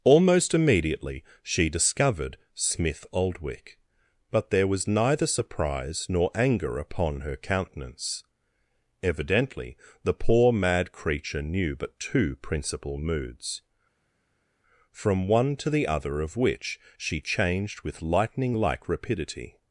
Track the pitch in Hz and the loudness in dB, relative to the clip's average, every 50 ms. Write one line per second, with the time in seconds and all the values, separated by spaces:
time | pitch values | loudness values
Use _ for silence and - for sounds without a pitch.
0 | _ 127 143 165 185 185 180 180 - - - 160 160 151 113 87 78 78 76 - | _ 8 8 8 8 6 4 4 4 2 2 4 6 6 4 4 4 0 -4 -4
1 | - 69 67 65 _ - - _ _ - - - 85 78 76 82 - - - - | -6 -8 -8 -10 _ -18 -20 _ _ -6 0 0 0 0 2 2 0 0 2 2
2 | 143 139 104 78 67 65 - _ _ _ _ - - - - - 85 80 73 - | 0 0 2 -2 -6 -8 -8 _ _ _ _ -4 -4 -4 -2 0 0 -2 -2 -4
3 | - - - 92 92 95 90 - 78 67 - - _ - - _ _ _ _ _ | -14 -4 -2 0 0 0 -2 -6 -8 -8 -10 -10 _ -20 -20 _ _ _ _ _
4 | _ _ _ _ _ _ - 110 - _ - 95 98 95 98 95 - - 104 104 | _ _ _ _ _ _ -2 -2 0 _ 2 2 4 4 2 0 0 0 2 2
5 | 113 131 151 - 165 156 - - 113 _ - - 82 73 69 67 65 71 80 - | 4 2 2 2 0 0 0 -2 -4 _ -2 -2 -2 0 0 -2 -4 -6 -6 -8
6 | - - 92 87 87 - - - 120 135 123 95 80 65 60 69 71 _ - - | -4 0 2 2 2 2 2 0 2 2 2 2 0 -2 -4 -6 -6 _ -2 -2
7 | 87 78 73 69 71 73 67 - - - 98 95 90 - _ 76 67 64 - - | 0 0 0 -4 -6 -8 -8 -8 -4 -2 -2 -2 -2 -4 _ -12 -12 -12 -12 -10
8 | - - - - _ _ _ _ _ _ _ _ _ _ _ _ _ _ _ _ | -8 -8 -8 -10 _ _ _ _ _ _ _ _ _ _ _ _ _ _ _ _
9 | - 90 80 - 76 - 92 110 139 131 - - 64 60 65 _ - - _ _ | -2 -2 -2 -2 -2 0 2 0 0 0 -6 -12 -12 -12 -14 _ -20 -20 _ _
10 | _ 95 - _ - - 113 117 120 123 120 104 92 90 90 90 90 - - - | _ -2 -2 _ 4 6 6 6 6 4 4 4 2 2 2 2 0 -2 -8 -6
11 | - 82 76 76 - - - 73 73 76 87 98 92 76 69 - - - _ _ | -4 -2 -2 -2 -4 -8 -6 -6 -6 -2 -2 -2 -2 -2 -2 -6 -8 -10 _ _
12 | - - - 139 101 71 65 _ - - 82 78 - - - 71 - 71 71 71 | -12 -4 0 0 0 0 -2 _ -8 -6 -6 -4 -4 -6 -10 -8 -8 -8 -8 -4
13 | 76 82 82 76 65 60 60 _ - - - - _ _ _ _ _ _ _ _ | -4 -2 -2 -2 -4 -8 -12 _ -12 -12 -12 -12 _ _ _ _ _ _ _ _
14 | _ _ _ _ _ _ _ _ _ _ _ _ _ _ _ _ _ _ _ - | _ _ _ _ _ _ _ _ _ _ _ _ _ _ _ _ _ _ _ -2
15 | - 107 95 95 92 95 107 117 127 143 143 139 - 156 151 151 135 - 78 76 | 0 0 2 2 2 2 4 4 4 2 -2 -2 -4 -2 0 0 0 0 -2 -2
16 | 71 71 71 73 78 80 - 113 127 101 64 - - - - - - - _ _ | -2 -4 -4 -4 -4 -4 -2 0 0 0 0 -2 -8 -12 -12 -12 -16 -20 _ _
17 | - - - 76 - - - - 101 87 90 95 101 107 - - - 76 - - | -8 -6 -6 -6 -4 -6 -2 0 0 0 0 -2 -4 -6 -8 -10 -10 -10 -10 -6
18 | 82 80 82 92 110 - _ 131 131 123 120 110 107 80 64 - - - - - | -4 0 2 0 0 0 _ -4 -2 -2 0 0 0 0 -2 -4 -4 -4 -4 -4
19 | - - 113 87 73 - - 69 60 - _ _ _ _ | -2 -6 -4 -4 -4 -8 -10 -12 -14 -14 _ _ _ _